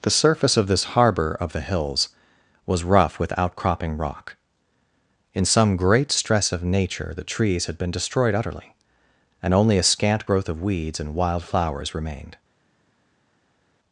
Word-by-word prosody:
The - - +1
surface 155 -5 +4
of 110 -4 +3
this 95 -2 +2
harbor 110 -10 +3
of - - -6
the - - -5
hills 70 -3 -1 0.6
was 90 -2 -1
rough 90 -2 +3
with - - -4
outcropping 90 -2 -2
rock. 75 -3 -8 1.0
In 95 -1 -1
some 105 +1 +4
great 110 +10 +3
stress 105 -3 +2
of 90 -1 -5
nature 95 +1 -2
the - - -9
trees 90 -6 -1
had 85 - -8
been 90 0 -4
destroyed 105 +6 0
utterly, - - -6 0.7
and 90 - 0
only 105 +1 +5
a 90 - +1
scant 105 +6 +3
growth 95 -2 -1
of 85 0 -6
weeds 80 -6 -4
and 75 +1 -8
wild 85 -1 -2
flowers 80 -5 -3
remained. 80 -3 -10
90 Hz, 155 wpm, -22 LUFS, 85-105 Hz, 1.0 s, only